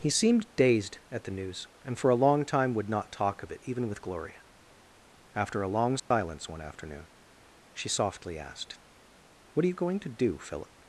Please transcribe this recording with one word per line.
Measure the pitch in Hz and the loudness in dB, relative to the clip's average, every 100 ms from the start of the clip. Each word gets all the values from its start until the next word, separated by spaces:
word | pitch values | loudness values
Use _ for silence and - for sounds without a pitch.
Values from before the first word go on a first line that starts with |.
He | 151 | 2
seemed | - 220 233 - | 4 6 4 2
dazed | - 131 113 95 - - | 4 6 6 2 -12 -10
at | 120 | -10
the | - 95 | -6 -6
news, | 95 90 - - | -6 -10 -14 -16
and | 131 | -10
for | 120 131 | 0 4
a | 123 | 6
long | 135 147 | 6 4
time | 143 143 131 | 2 0 2
would | 110 101 | 0 -2
not | 107 - | -4 -4
talk | - 101 - | -2 -2 -2
of | 98 | -12
it | 85 | -12
even | - 123 120 | -8 -4 -4
with | 101 | -4
Gloria. | 98 87 82 - - - - - - - - - - | -6 -6 -8 -14 -20 -20 -20 -20 -20 -20 -20 -20 -8
After | 107 104 107 | -4 -2 -2
a | 98 | 0
long | 107 120 | 2 2
silence | 131 - 117 87 76 - | 0 2 2 2 -8 -10
one | 80 | -10
afternoon | 76 - 78 73 82 - - - - - - | -12 -12 -12 -12 -16 -20 -20 -20 -20 -20 -20
she | - 107 | -10 -4
softly | - 104 - 90 80 | 0 0 -2 -10 -10
asked, | 69 - - - - - - - - - - | -10 -14 -14 -16 -20 -20 -20 -20 -20 -20 -4
"What | - 180 | 0 2
are | |
you | 180 | 0
going | 175 196 | -2 -2
to | 151 | -6
do, | 113 120 80 | 0 0 0
Philip?" | - 76 - - | -8 -10 -10 -18